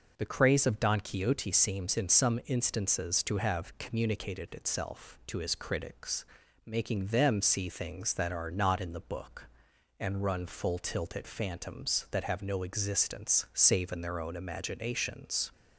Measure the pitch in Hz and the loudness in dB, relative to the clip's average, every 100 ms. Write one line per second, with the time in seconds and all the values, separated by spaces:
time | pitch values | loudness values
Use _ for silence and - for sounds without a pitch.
0 | _ - 104 - 131 139 131 107 107 107 | _ -8 -6 6 8 8 4 4 4 2
1 | - 98 98 139 101 - - 98 92 - | 0 -2 2 0 2 4 4 0 -2 -2
2 | 92 - 123 113 - 123 - 113 95 - | 4 4 6 2 0 0 0 0 0 0
3 | 87 90 - 104 104 87 - - - 113 | 0 0 0 0 2 0 -4 -12 -4 0
4 | 113 104 - 87 85 - - - - - | 0 0 -4 -6 -8 -6 -4 -4 -4 -8
5 | - - - 92 80 - - 85 - - | -14 -16 -6 -4 -2 -4 -2 -4 -4 -12
6 | - - - - _ _ - 113 - 104 | -8 -8 -8 -20 _ _ -4 -4 0 -2
7 | 95 113 143 104 - - 90 - 82 85 | 2 4 4 4 2 0 -2 -4 -8 -4
8 | 101 - 87 87 82 90 98 90 90 82 | -4 -2 -2 -2 -4 2 4 4 0 -6
9 | - 69 - - - - _ _ _ _ | -6 -8 -8 -16 -18 -20 _ _ _ _
10 | 98 98 98 90 90 - 95 87 - 104 | -2 0 0 0 -4 -2 -2 0 -2 -2
11 | 85 98 - - 101 85 - 90 - - | -2 -6 -8 -4 -4 -4 -8 -6 -2 -2
12 | - 98 - 90 98 95 92 104 101 98 | 0 -2 0 -2 0 -2 -2 -2 0 0
13 | - - - - - - - 98 87 85 | 0 -4 0 0 0 2 4 4 2 -4
14 | 85 87 82 87 92 85 - 98 120 120 | -4 -4 -4 -6 -6 -6 -6 -4 -4 -2
15 | - - 123 - - - _ | -4 -6 -6 -4 -4 -10 _